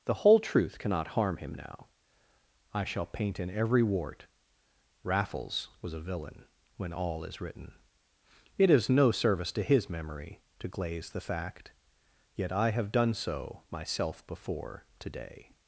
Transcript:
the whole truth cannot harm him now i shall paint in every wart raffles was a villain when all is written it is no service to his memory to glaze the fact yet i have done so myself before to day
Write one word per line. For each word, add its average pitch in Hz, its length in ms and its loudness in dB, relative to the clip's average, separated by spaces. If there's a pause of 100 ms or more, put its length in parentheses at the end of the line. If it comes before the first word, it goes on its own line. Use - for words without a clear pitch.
the 117 100 0
whole 214 240 8
truth - 400 2
cannot 87 300 0
harm 98 280 0
him 76 160 -8
now - 340 -12 (840)
i 104 100 -2
shall 92 220 -4
paint 101 340 -4
in 90 100 -2
every 113 340 4
wart 95 440 -2 (760)
raffles 87 680 -2 (120)
was 82 120 -6
a 80 80 -8
villain 82 440 -8 (320)
when 87 160 -4
all 85 300 -4
is 82 180 -10
written - 340 -10 (840)
it 190 120 6
is 135 200 6
no 131 220 6
service 95 420 0
to 104 100 -2
his 127 260 4
memory 78 520 -8 (180)
to - 80 -8
glaze 85 440 -6
the 92 100 -6
fact 85 500 -6 (640)
yet 92 160 -2
i 107 200 2
have 104 200 -2
done 120 220 4
so - 580 -6
myself 80 560 -4
before - 580 -8 (140)
to - 100 -8
day - 440 -12 (140)